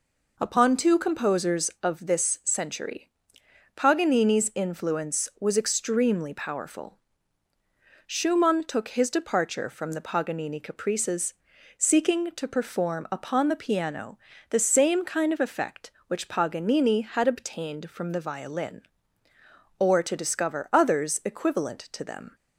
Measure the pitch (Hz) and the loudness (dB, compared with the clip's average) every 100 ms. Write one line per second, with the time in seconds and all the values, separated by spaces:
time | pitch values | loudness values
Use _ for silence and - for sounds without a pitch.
0 | _ _ _ _ - 240 247 262 339 339 | _ _ _ _ 0 4 6 6 4 4
1 | 349 311 233 185 175 170 - - 180 160 | 2 0 2 2 2 0 -2 -2 -4 -4
2 | 175 170 - - - - 160 - - - | -2 0 0 -2 -2 -4 -4 -8 -8 -10
3 | _ _ _ _ _ _ _ - 269 302 | _ _ _ _ _ _ _ 2 4 4
4 | 339 247 214 214 214 - 185 175 170 156 | 4 6 6 4 2 -2 -4 -4 -2 -2
5 | 156 - - _ 202 208 220 - - 226 | -2 -4 -6 _ 0 2 0 -4 0 2
6 | 247 190 151 143 - 147 92 - - _ | 2 2 -2 -8 -8 -8 -8 -12 -14 _
7 | _ _ _ _ _ _ _ _ _ _ | _ _ _ _ _ _ _ _ _ _
8 | _ - 330 349 339 320 320 240 220 247 | _ -2 2 4 4 2 0 -4 -2 0
9 | 247 330 320 190 165 - 123 - 160 160 | 0 0 0 0 0 -4 -8 -8 -8 -8
10 | - 175 165 165 156 151 - - - 214 | -4 -2 -2 -6 -6 -8 -12 -6 -4 -2
11 | - 175 - _ _ _ - _ - 311 | -2 -4 -6 _ _ _ -20 _ 4 4
12 | 311 339 349 - 262 262 - - 175 165 | 4 0 -4 -6 -4 -4 -2 -2 -2 -4
13 | - 190 - 254 285 311 - 196 165 147 | -6 -8 -2 0 2 0 -2 -2 -2 -6
14 | 107 - _ - _ 226 - 262 294 349 | -12 -16 _ -20 _ 0 4 4 4 2
15 | 359 320 311 320 - - - - - _ | 0 0 0 0 -2 -2 -8 -8 -20 _
16 | _ 175 - - 170 165 180 294 247 214 | _ -6 -4 0 0 0 0 4 4 2
17 | 220 - 240 247 - - 160 151 165 - | 0 0 0 0 -10 -8 -8 -8 -12 -8
18 | 175 175 156 139 135 156 160 - _ _ | -6 -4 -6 -8 -8 -8 -8 -10 _ _
19 | _ _ _ _ _ - _ _ 190 185 | _ _ _ _ _ -20 _ _ 4 4
20 | 170 208 160 - 170 151 - 320 277 151 | 2 -4 -4 -2 -2 -4 2 4 4 2
21 | 156 - 208 - 330 226 143 - - - | 0 -4 -6 -2 -2 0 -4 -8 -16 -12
22 | - 50 - _ _ | -10 -10 -14 _ _